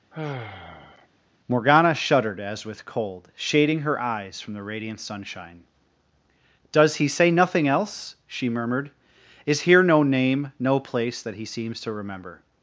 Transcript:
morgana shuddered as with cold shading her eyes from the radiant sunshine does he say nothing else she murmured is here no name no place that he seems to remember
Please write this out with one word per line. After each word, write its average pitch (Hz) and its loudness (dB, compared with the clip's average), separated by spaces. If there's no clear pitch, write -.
morgana 143 6
shuddered 110 0
as 104 -10
with 107 -12
cold 98 -8
shading 151 0
her 147 -4
eyes 107 -6
from 107 -12
the 101 -10
radiant 110 -8
sunshine 90 -12
does 151 6
he 147 2
say 175 2
nothing 170 4
else 175 -4
she - -6
murmured 120 -4
is 147 0
here 180 6
no 156 6
name 135 2
no 131 2
place 120 -4
that 104 -8
he 110 -8
seems 113 -8
to 113 -6
remember 98 -12